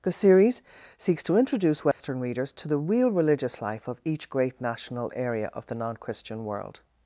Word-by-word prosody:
The 185 - 0
series 195 +6 +6 0.3
seeks 180 -5 +1
to 170 - +3
introduce 210 - +2
Western 140 -2 0
readers 125 +2 -3
to - - -8
the 150 -1 +1
real 230 - +3
religious 150 - +1
life 110 +1 -6
of 125 - -8
each 155 -2 -4
great 130 -1 -1
national 120 0 -5
area 120 -4 -3
of - - -11
the 120 - -7
non 115 0 -5
Christian 110 0 -6
world. 105 -1 -8
130 Hz, 185 wpm, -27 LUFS, 120-170 Hz, 0.3 s, series